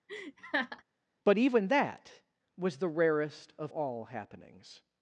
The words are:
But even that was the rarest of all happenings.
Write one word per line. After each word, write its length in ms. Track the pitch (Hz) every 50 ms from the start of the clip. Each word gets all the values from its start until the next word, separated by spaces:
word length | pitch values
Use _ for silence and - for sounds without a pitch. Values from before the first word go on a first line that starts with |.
| _ _ 403 415 381 311 _ _ - - - 285 247 - - - _ _ _ _ _ _ _ _ _
But 140 | 208 202
even 300 | 208 247 277 247 226 196
that 540 | 185 269 285 220 123 - - _ - - - _ _ _ _ _ _ _
was 200 | - 175 185 135
the 120 | 135 185 175
rarest 640 | 151 165 165 160 156 151 151 151 - - - _ _
of 160 | - 151 147
all 360 | - 160 151 135 120 117 110
happenings. 760 | 110 123 110 101 _ - 92 80 - - 92 - - - - _ _ _ _